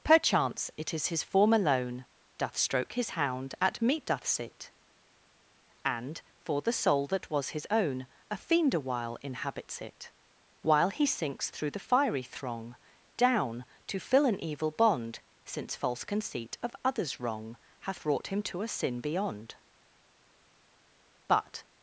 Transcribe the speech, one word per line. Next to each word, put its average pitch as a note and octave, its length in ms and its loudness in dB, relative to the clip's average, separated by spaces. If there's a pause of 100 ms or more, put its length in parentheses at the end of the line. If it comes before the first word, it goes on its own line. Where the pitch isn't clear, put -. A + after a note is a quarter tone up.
Perchance G3 720 4
it - 160 -4
is D#3 140 -2
his E3 140 -2
form G#3 320 4
alone B2+ 520 2 (340)
Doth B2+ 180 -2
stroke - 360 0
his - 180 -2
hound, C3+ 480 -2
at - 220 0
meat C4+ 240 2
doth C#3+ 200 -2
sit, - 460 -6 (1120)
And, B2+ 380 -4 (200)
for C#3+ 200 -2
the A#3+ 120 -2
soul C#3+ 340 2
that - 240 -4
was D3 180 -2
his - 220 -6
own, D3 340 0 (240)
A D#3+ 80 -4
fiend D#4+ 380 2
awhile B2 480 -2
inhabits - 580 -8
it; - 300 -14 (500)
While D#3 280 6
he C#4+ 180 2
sinks C#3 420 -4
through D3 220 -4
the G3+ 80 -8
fiery A#3+ 420 2
throng, A#2+ 540 -8 (420)
Down, C#3+ 480 2 (220)
to G3 120 -6
fill C#4+ 280 4
an G#3 120 2
evil D#3 300 -2
bond, D3 520 0 (220)
Since - 320 -8
false B2 300 -2
conceit C3 560 -6
of A#3+ 140 -6 (100)
others' A#3 340 -2
wrong A2+ 380 -4 (240)
Hath - 240 -6
wrought D3 220 0
him G3+ 160 -2
to F3+ 180 -6
a A3 60 -4
sin B2 340 -2
beyond. D3 540 -4 (1700)
But - 360 2 (200)